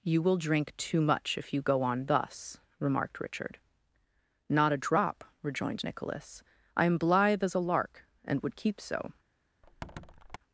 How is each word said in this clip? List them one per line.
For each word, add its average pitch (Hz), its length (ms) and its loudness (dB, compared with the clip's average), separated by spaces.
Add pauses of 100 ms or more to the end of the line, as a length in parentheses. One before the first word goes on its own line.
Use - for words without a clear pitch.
"You 165 200 2
will 185 140 4
drink 156 400 0
too - 220 0
much - 380 2
if - 160 -8
you 139 80 0
go 135 220 2
on 127 240 -2
thus," - 520 -2 (200)
remarked - 420 0
Richard. - 380 -8 (880)
"Not 147 240 4
a 143 60 0
drop," - 480 0 (160)
rejoined - 440 -4
Nicholas. - 600 -10 (320)
"I 165 100 2
am 175 140 2
blithe 196 440 2
as 185 120 -4
a 190 40 2
lark, 175 460 -2 (160)
and - 200 -2
would - 140 -6
keep - 260 -4
so. - 320 -6 (1400)